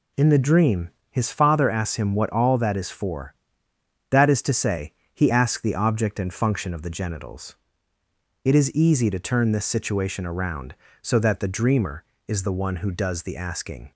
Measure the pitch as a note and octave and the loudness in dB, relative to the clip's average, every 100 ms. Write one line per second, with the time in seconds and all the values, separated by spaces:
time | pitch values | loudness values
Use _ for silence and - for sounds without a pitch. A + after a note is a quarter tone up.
0 | _ - D3+ D3 C3 E3 D#3 F#2 E2+ _ | _ 2 4 4 4 4 4 2 -4 _
1 | _ - A#2 - D3 D3+ C3 A2 A2 - | _ -4 -4 0 2 4 2 0 -2 -2
2 | G2+ G2+ A2 A#2 B2 B2+ A2+ G2 F2+ - | 0 0 0 0 2 2 0 -2 -6 -6
3 | G2 D2+ C#2 _ _ _ _ _ _ _ | -6 -6 -10 _ _ _ _ _ _ _
4 | _ C3 C#3+ C#3 - B2+ A2+ E2+ D2+ _ | _ 4 6 4 0 -2 -2 -2 -8 _
5 | _ _ C#3+ A#2+ B2 - A2 D#2+ A2 A2 | _ _ 4 4 2 0 -4 0 0 0
6 | G#2+ - F#2 - A2 G2+ F#2 E2 E2+ E2 | -4 -2 -6 -2 -2 -2 -6 -8 -8 -6
7 | F2+ D#2+ B1+ G#1+ - _ _ _ _ _ | -6 -8 -12 -16 -18 _ _ _ _ _
8 | _ _ _ _ C3 D3 C#3 D3 E3 C#3+ | _ _ _ _ 2 4 4 2 4 4
9 | A2+ F#2 - B2 A#2 G#2+ - A2+ - G2+ | 2 -2 -2 0 2 0 -2 -4 -2 -2
10 | F#2+ - F2+ E2+ F#2 D2+ C2 - _ _ | -2 -4 -6 -4 -4 -6 -10 -18 _ _
11 | - A#2+ A2 G2 A2+ F#2+ A#2+ C3+ F2 C#2+ | -2 2 2 0 -4 -2 0 2 0 -6
12 | _ _ - G#2+ F#2 F#2 F#2+ F2+ G2+ F2 | _ _ -6 -4 -2 -2 -4 -2 -4 -2
13 | F#2+ F2 F#2 C#2 F2+ F2 - C2 A#1+ | -4 -4 -8 -8 -8 -8 -10 -12 -14